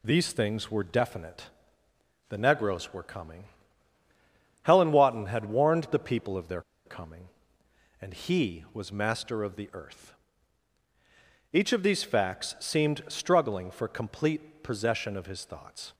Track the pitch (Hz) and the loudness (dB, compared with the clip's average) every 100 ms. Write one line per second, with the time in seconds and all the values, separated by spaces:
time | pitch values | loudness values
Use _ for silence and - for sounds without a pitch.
0 | 110 160 - - 104 110 - 107 92 123 | 2 2 2 -2 -2 -2 -4 -4 0 0
1 | 120 92 80 - - _ _ _ _ _ | 0 -4 -14 -16 -20 _ _ _ _ _
2 | _ _ _ 104 123 147 104 90 - 92 | _ _ _ 0 2 4 0 -2 -6 -10
3 | - 98 80 82 101 _ _ _ _ _ | -12 -12 -14 -16 -20 _ _ _ _ _
4 | _ _ _ _ _ _ - 185 165 147 | _ _ _ _ _ _ 8 8 8 8
5 | 139 113 101 113 104 113 151 165 156 151 | 8 4 -4 -4 -2 2 4 2 0 -4
6 | - 117 - 95 85 90 - _ _ - | 0 -2 -2 -6 -6 -8 -10 _ _ -16
7 | 80 80 90 _ _ _ _ _ _ _ | -14 -16 -20 _ _ _ _ _ _ _
8 | 98 90 - 180 117 82 80 107 95 101 | -14 -12 0 2 2 -4 -12 -12 -8 -2
9 | 107 113 - 113 104 98 104 92 71 - | 0 0 -4 -4 -4 -6 -12 -12 -14 -20
10 | - _ _ _ _ _ _ _ _ _ | -20 _ _ _ _ _ _ _ _ _
11 | _ _ _ _ _ 165 202 233 190 190 | _ _ _ _ _ 2 4 2 2 0
12 | - 113 92 92 - - - 156 151 147 | 2 2 2 -4 -10 -10 -2 0 2 0
13 | - - - 175 131 98 90 - 113 - | -6 -10 4 4 4 -4 -8 -8 -8 -6
14 | 110 - 151 156 - - - 107 117 110 | -8 0 0 0 -8 -16 -8 -2 0 0
15 | 110 98 90 95 - 82 - - - | -4 -8 -10 -12 -12 -16 -16 -16 -16